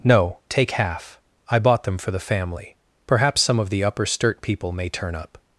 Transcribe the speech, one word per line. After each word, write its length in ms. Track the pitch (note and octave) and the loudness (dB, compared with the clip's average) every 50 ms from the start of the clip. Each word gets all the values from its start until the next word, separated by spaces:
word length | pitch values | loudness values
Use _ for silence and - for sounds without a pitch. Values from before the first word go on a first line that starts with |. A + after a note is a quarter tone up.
| - | 6
"No, 360 | B2+ B2 G#2 F2 E2+ - - _ _ | 6 6 6 4 0 -4 -12 _ _
take 220 | - C#3 C3 - | 0 0 0 0
half; 480 | - - G#2+ F2+ E2+ - - - - _ _ _ _ _ _ - | 0 -2 -2 -2 -4 -8 -12 -16 -20 _ _ _ _ _ _ 0
I 100 | B2 A#2 | 0 4
bought 240 | G#2+ B2+ A#2+ A#2 - | 4 4 2 4 0
them 140 | - F#2+ | -4 -6
for 140 | F2+ - - | -4 -6 -6
the 80 | F#2+ F#2 | -6 -6
family. 560 | - - A2 G2 F#2 F2 F2 - - - _ _ _ _ _ _ _ | -4 -2 -2 -2 -2 -4 -8 -10 -12 -16 _ _ _ _ _ _ _
Perhaps 360 | - C3+ A2 C3 C#3+ - - | 0 2 2 2 2 2 0
some 160 | - - B2 A2+ | 0 2 2 0
of 100 | G#2+ F#2+ | 0 0
the 140 | G#2 G2 G2 | 0 0 0
Upper 220 | G#2 - - G#2+ | 0 0 -2 -4
Sturt 340 | - - - - A2+ G#2 _ | -4 -2 0 0 0 0 _
people 300 | - - G#2 - - F2+ | -4 -4 -4 -2 -4 -6
may 160 | F2 F2+ F2+ F2 | -6 -4 -6 -6
turn 280 | - - G2+ F2+ E2 | -6 -6 -6 -6 -6
up." 220 | D#2+ D#2 _ - - _ _ _ | -8 -10 _ -20 -20 _ _ _